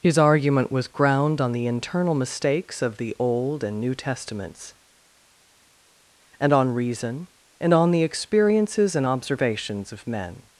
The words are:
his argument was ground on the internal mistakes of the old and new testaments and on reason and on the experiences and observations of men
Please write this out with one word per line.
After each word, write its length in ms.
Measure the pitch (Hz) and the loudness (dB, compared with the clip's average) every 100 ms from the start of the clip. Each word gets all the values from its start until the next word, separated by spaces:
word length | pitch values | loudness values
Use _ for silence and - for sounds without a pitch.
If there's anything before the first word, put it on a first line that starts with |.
his 160 | 180 156 | 4 6
argument 540 | 151 151 143 135 123 | 6 4 4 2 0
was 160 | 131 - | -2 -4
ground 520 | - 143 135 147 151 | 0 2 4 0 0
on 120 | 127 | -2
the 160 | 120 120 | -2 -2
internal 480 | 120 - 180 180 | -4 -4 -2 0
mistakes 680 | 147 127 - 147 151 - - | 0 -2 -2 -2 -2 -4 -6
of 160 | 123 110 | -6 -4
the 180 | 117 - | -8 -2
old 440 | 123 120 131 147 | -2 0 -2 -4
and 160 | 107 107 | -4 -4
new 140 | 123 | -4
testaments 800 | 131 139 127 - 107 87 - - _ _ _ _ _ _ _ _ _ _ _ _ _ _ _ _ _ | -4 -6 -6 -8 -10 -10 -14 -20 _ _ _ _ _ _ _ _ _ _ _ _ _ _ _ _ _
and 140 | 143 | 4
on 160 | 143 131 | 4 4
reason 580 | 120 120 117 117 131 175 _ _ _ | 0 -2 -4 -6 -8 -12 _ _ _
and 140 | 170 | 4
on 180 | 165 170 | 4 6
the 100 | 170 | 4
experiences 920 | 160 - - 214 208 214 208 - 202 165 | 0 -2 0 2 4 2 0 0 0 2
and 100 | |
observations 880 | 131 131 - 139 127 107 - 101 98 | 0 -2 -2 -2 0 -2 -6 -8 -8
of 140 | 107 - | -12 -8
men 380 | 110 90 82 - | -6 -6 -12 -20